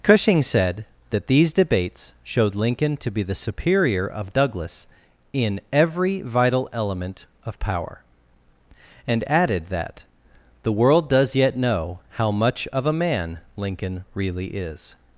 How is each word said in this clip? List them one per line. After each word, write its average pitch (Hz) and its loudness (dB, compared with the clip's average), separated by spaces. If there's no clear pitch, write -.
Cushing 202 6
said 98 0
that 104 -2
these 151 4
debates 101 0
showed 104 0
Lincoln 123 0
to - -6
be 104 -2
the 95 -2
superior 120 0
of 98 -10
Douglas 104 -2
"in 107 -2
every 170 0
vital 123 0
element 95 -4
of - -10
power"; - -4
and 117 0
added 120 0
that 87 -6
"the 110 0
world 139 4
does 135 2
yet 131 2
know 90 -2
how 110 0
much 107 0
of 131 -4
a 151 2
man 110 -2
Lincoln 92 -6
really 92 -2
is." 82 -8